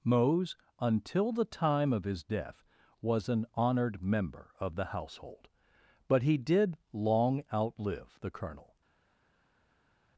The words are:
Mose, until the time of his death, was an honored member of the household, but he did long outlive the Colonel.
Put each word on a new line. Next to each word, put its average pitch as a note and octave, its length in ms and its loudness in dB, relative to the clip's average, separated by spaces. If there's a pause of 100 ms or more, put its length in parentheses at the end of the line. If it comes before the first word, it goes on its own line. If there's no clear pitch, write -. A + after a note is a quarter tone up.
Mose, C3 520 2 (240)
until B2 520 0
the A3+ 140 -2
time D3 480 0
of G#2 100 0
his G2 200 -4
death, - 400 -6 (380)
was A2+ 280 0
an A2+ 240 0
honored A#2+ 480 0
member F#2 580 -2
of F#2 160 -4
the F#2 100 -4
household, - 640 -12 (580)
but C3 160 4
he D3+ 140 4
did E3 400 2 (140)
long A2+ 520 2 (100)
outlive G#2+ 680 -2
the F#2+ 100 -6
Colonel. - 440 -12 (1400)